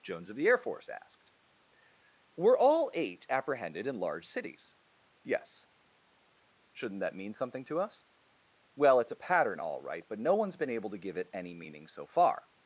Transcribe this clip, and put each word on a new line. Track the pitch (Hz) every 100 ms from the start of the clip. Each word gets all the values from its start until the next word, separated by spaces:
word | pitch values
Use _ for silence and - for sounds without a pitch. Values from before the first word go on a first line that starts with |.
Jones | - 85 87
of |
the | 113 185
Air | 247
Force | - - -
asked, | 55 - - _ _ _ _ _ _ _ _ _ _ _
"Were | - 196 196
all | 262 320 294
eight | - 117 87 -
apprehended | 131 - 127 87 78 123
in | 120
large | 87 78
cities?" | - 247 - - - _ _ _ _ _
"Yes." | - - - - - _ _ _ _ _ _ _ _ _ _
"Shouldn't | - 117 98
that | 92
mean | 92 98
something | 104 123 127
to | 131 156
us?" | 208 - _ _ _ _ _ _ _
"Well, | - 143 127
it's | 117
a | -
pattern, | - 180 127 82
all | 80 67
right, | 67 82 -
but | 107
no | 135
one's | 202 202
been | - 143
able | 117 101
to | 98
give | 95 85
it | 92
any | 98 87
meaning | 85 80 76 78
so | -
far." | 73 170 175 - _ _